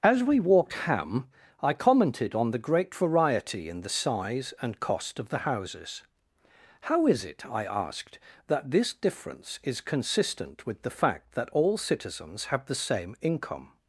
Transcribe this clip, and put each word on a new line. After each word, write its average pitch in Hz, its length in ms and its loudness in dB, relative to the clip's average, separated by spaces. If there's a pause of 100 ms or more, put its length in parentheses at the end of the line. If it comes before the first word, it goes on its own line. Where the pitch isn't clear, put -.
As 247 200 6
we 277 160 4
walked 180 340 6
ham 107 560 -2 (320)
I 139 120 2
commented 196 600 4
on 113 160 2
the 117 80 -4
great 165 380 0
variety 147 720 0
in 87 120 -8
the 95 80 -10
size 120 680 -2
and 117 200 -6
cost - 400 -4
of 127 100 -10
the 120 100 -4
houses. 95 640 -6 (800)
"How 330 240 0
is 139 180 4
it," 82 220 -14
I 110 200 -4
asked, 95 520 -8 (300)
"that 139 240 -2
this 214 220 2
difference - 680 -6
is 123 180 -4
consistent - 880 -2
with 113 160 -8
the 123 80 -6
fact - 460 0
that - 160 -4
all 180 240 2
citizens 92 680 -6
have 131 200 -4
the 135 100 -4
same 95 440 -4
income?" 107 540 -6 (140)